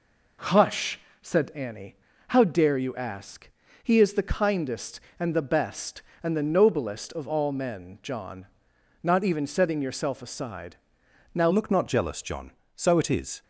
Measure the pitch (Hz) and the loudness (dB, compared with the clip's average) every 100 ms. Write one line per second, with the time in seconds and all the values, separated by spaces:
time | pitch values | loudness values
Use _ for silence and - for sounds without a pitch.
0 | _ _ _ _ - 196 190 - - - | _ _ _ _ 4 6 6 2 -6 -8
1 | _ _ - 170 143 151 127 107 98 _ | _ _ -2 0 0 -6 -10 -10 -14 _
2 | _ _ _ 254 202 156 156 135 131 123 | _ _ _ 4 4 4 4 2 -2 -4
3 | 123 98 - - - _ _ - - 226 | -8 -8 -14 -20 -20 _ _ -12 2 6
4 | 202 208 196 - 208 196 139 117 - - | 6 4 -2 0 0 0 -2 -6 -8 -16
5 | - _ 175 160 135 156 104 - - - | -20 _ -2 -2 0 0 0 -6 -12 -14
6 | - - 170 160 147 175 214 156 113 107 | -20 -8 -4 -2 2 6 6 4 -4 -6
7 | - 170 131 156 147 135 131 101 90 95 | -10 -10 -4 -2 -2 -2 -6 -8 -12 -14
8 | - 120 92 92 95 _ _ _ _ _ | -8 -8 -8 -14 -16 _ _ _ _ _
9 | 165 180 196 156 143 - 175 156 131 - | 0 2 2 0 -2 0 0 0 -4 -4
10 | 147 127 117 - 131 92 87 - _ _ | -4 -6 -12 -10 -10 -10 -12 -18 _ _
11 | _ _ _ 170 165 190 214 185 120 120 | _ _ _ 0 2 2 2 0 2 0
12 | 85 - - 71 67 _ _ - - 170 | 0 -6 -10 -10 -10 _ _ -2 2 2
13 | 147 104 65 - | 2 -2 -4 -14